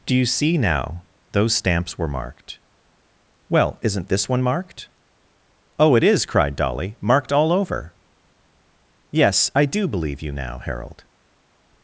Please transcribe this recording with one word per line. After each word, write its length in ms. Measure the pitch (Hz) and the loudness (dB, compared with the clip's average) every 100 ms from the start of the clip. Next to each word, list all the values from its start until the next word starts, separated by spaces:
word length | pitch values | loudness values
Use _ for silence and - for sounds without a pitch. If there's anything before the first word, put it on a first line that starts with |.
Do 100 | - | 0
you 100 | 127 | 0
see 320 | 123 - 151 170 | 2 0 0 2
now 460 | 101 73 - 85 - _ _ | 2 0 -2 -8 -14 _ _
those 220 | 101 113 | 0 2
stamps 420 | - 92 85 87 - | 0 0 0 -2 -4
were 120 | 80 | -4
marked. 500 | 67 58 - - - _ _ _ _ _ _ _ _ _ | -4 -8 -12 -20 -20 _ _ _ _ _ _ _ _ _
Well, 320 | 165 85 - | 2 2 0
isn't 260 | 113 98 90 | -2 -2 -2
this 180 | 101 - | -2 0
one 140 | 127 | 0
marked?' 480 | 127 147 185 - - _ _ _ _ _ _ _ _ - | 0 -2 -6 -16 -20 _ _ _ _ _ _ _ _ 2
'Oh, 200 | 156 120 | 4 6
it 80 | |
is!' 200 | 175 214 | 4 2
cried 300 | - 98 73 | 2 2 2
Dolly, 400 | 69 69 62 90 110 | 0 -2 -2 -6 -4
'marked 320 | 104 135 - | 2 2 2
all 180 | 143 160 | 0 2
over! 440 | 180 196 58 82 _ _ _ _ _ _ _ _ _ _ _ _ | 0 0 -6 -8 _ _ _ _ _ _ _ _ _ _ _ _
Yes, 400 | 151 117 190 - 143 | 2 2 2 0 0
I 80 | |
do 240 | 143 202 190 | 0 0 -2
believe 340 | 101 78 69 | -2 -4 -4
you 80 | 76 | -6
now, 280 | 69 64 64 | -6 -8 -8
Harold. 440 | - 60 57 - _ _ _ _ _ _ _ _ | -8 -8 -10 -16 _ _ _ _ _ _ _ _